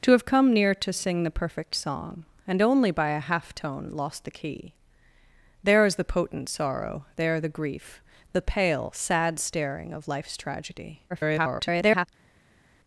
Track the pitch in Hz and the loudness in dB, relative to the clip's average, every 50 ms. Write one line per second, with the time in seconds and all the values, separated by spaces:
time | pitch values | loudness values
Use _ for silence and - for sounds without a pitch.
0 | - 254 254 233 - - 269 269 269 262 233 208 202 196 190 - - 196 180 - | 8 8 6 6 6 2 4 6 6 6 6 6 4 4 2 0 -2 -4 -4 -2
1 | - 196 175 175 170 156 - - 170 165 - - 160 _ - - - 156 139 - | -2 -2 0 0 -2 -2 -2 -2 -4 -4 -4 -8 -8 _ -6 -6 -4 -4 -6 -6
2 | - 160 190 170 160 _ _ _ _ - 185 185 208 233 269 277 247 196 160 - | -8 -10 -12 -14 -16 _ _ _ _ -2 2 4 4 4 6 4 4 2 2 0
3 | 156 151 147 151 139 143 175 170 - - - - - 151 135 139 - 156 - 151 | 0 0 0 -2 -2 -2 -2 -2 -4 -8 -14 -10 -8 -8 -8 -8 -10 -10 -8 -6
4 | 139 147 - - _ - - - - 151 135 - - 180 _ _ _ _ _ _ | -6 -8 -8 -12 _ -14 -14 -10 -10 -10 -10 -10 -14 -18 _ _ _ _ _ _
5 | _ _ _ _ _ _ _ _ _ _ _ _ - 202 208 214 214 202 175 - | _ _ _ _ _ _ _ _ _ _ _ _ 4 6 6 8 6 6 4 0
6 | 175 - - 180 170 - - 139 131 - - - 156 139 131 - 52 - - 143 | -4 0 0 0 0 0 -4 -8 -8 -8 -4 -4 -2 -2 -2 -4 -4 -6 -6 -8
7 | 139 _ _ - 165 165 160 160 156 160 151 - 156 143 - - - - - - | -12 _ _ -2 0 0 0 0 -2 -4 -4 -4 -4 -4 -4 -8 -12 -18 -20 -20
8 | _ _ _ - _ _ - 185 - - - 214 190 175 151 131 117 - - - | _ _ _ -20 _ _ -2 -2 0 0 0 2 2 2 2 0 -2 -6 -8 -8
9 | - - 185 165 165 165 165 147 - - - 165 147 139 139 156 160 165 156 156 | -2 0 2 2 2 0 -2 -4 -6 -4 -4 -4 -4 -4 -4 -8 -10 -10 -10 -10
10 | 151 - 143 139 - - - - - 143 139 160 151 - - - - - 156 - | -6 -6 -6 -6 -6 -10 -14 -10 -8 -8 -8 -8 -10 -12 -14 -14 -16 -16 -18 -20
11 | _ _ 175 - 156 151 156 156 160 143 127 - - - 175 175 180 214 220 185 | _ _ -8 -4 -2 -2 0 0 0 0 -2 -4 -2 -2 -2 2 4 4 4 4
12 | 175 _ _ _ _ _ _ _ _ _ _ _ _ _ _ _ _ | 0 _ _ _ _ _ _ _ _ _ _ _ _ _ _ _ _